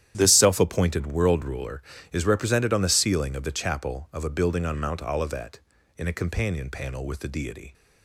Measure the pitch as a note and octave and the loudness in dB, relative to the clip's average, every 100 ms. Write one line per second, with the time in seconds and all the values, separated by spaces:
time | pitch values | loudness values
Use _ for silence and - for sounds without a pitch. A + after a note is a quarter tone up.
0 | _ - G2 - G2+ F#2 F2+ - F2 E2 | _ 2 6 8 6 6 2 4 2 0
1 | C#2 D#2 F2+ E2+ C2+ B1+ B1 C#2 - - | -2 2 4 4 0 -6 -8 -10 -16 -20
2 | - F2 E2+ G#2 A2 A#2+ A#2+ G#2+ F#2 - | -6 -2 2 2 2 0 2 2 2 2
3 | A2+ F2 C2+ C2+ D2 - F#2 D2 C2+ C2 | 2 0 0 -4 -6 -4 -4 -4 -6 -8
4 | C#2+ D#2 D#2 D2+ F2 E2+ E2+ D2 D2 E2 | -10 -6 -4 0 0 2 -2 -2 -4 -4
5 | B1 D2+ D#2 C2+ A1+ - _ _ _ - | -4 -2 -2 -6 -10 -18 _ _ _ -8
6 | E2+ E2+ F2+ - A2 D#2+ C2 - C3+ B1+ | -6 -2 -4 -2 -2 -2 -6 -8 -8 -6
7 | C#2 C2 - C2 A#1+ - - _ _ _ | -8 -6 -6 -6 -8 -10 -18 _ _ _